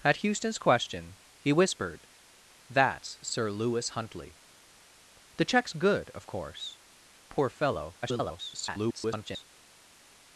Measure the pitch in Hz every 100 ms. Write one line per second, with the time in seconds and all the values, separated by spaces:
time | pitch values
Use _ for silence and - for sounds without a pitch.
0 | 147 147 208 208 226 226 170 120 - 90
1 | 85 95 - - 139 147 185 - 92 80
2 | - - - - - - - 123 131 78
3 | - - - - 110 101 120 117 - -
4 | 110 90 73 - - - - - - -
5 | - - - - 165 247 - 156 190 156
6 | 82 - - 101 73 - - - - -
7 | - - - - 127 - 143 87 76 -
8 | - 120 101 80 - - - 98 110 -
9 | 113 110 104 95 - - - - - -
10 | - - -